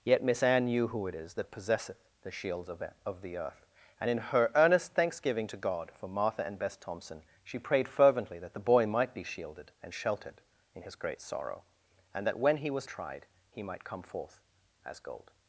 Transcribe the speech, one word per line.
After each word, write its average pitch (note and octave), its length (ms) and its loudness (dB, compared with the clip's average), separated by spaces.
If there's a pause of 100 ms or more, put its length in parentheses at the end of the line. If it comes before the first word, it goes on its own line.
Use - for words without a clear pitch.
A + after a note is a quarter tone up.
Yet B2 200 4
Miss A#2+ 180 2
Anne B2+ 240 6
knew A#2+ 220 2
who A2 200 -4
it F2 80 -6
is E2 200 -10
that - 160 -4
possesseth - 580 -2 (140)
'the F#2+ 80 -10
shields F2 380 -6
of F2 120 -8 (240)
of F#2 160 -6
the F2+ 160 -8
earth,' - 300 -8 (320)
and A#2 100 0
in A#2 220 -2
her A#2 260 6
earnest E3+ 380 6
thanksgiving B2+ 560 0
to G#2 100 -10
God F#2 320 -4
for - 180 -12
Martha G2+ 380 -2
and G2 140 -8
Bess - 180 -4
Thompson, E2+ 460 -12 (200)
she - 140 -10
prayed C3 300 0
fervently B2 500 4
that F2 160 -14
the G2+ 140 -6
boy A#2+ 180 8
might A#2 300 0
be F#2 80 -8
shielded D#2 480 -12 (100)
and E2+ 100 -12
sheltered - 520 -4 (320)
in E2+ 80 -14
his F#2 100 -14
great - 260 -6
sorrow, C2+ 440 -8 (500)
and G2+ 140 -2
that G#2 100 -2
when C#3+ 200 4
he C#3+ 120 -6
was C3+ 160 -6
tried D2 420 -10 (240)
he A2 140 -10
might F#2 220 -10
come F#2+ 180 -10
forth - 380 -12 (440)
as - 140 -14
gold. - 320 -14 (180)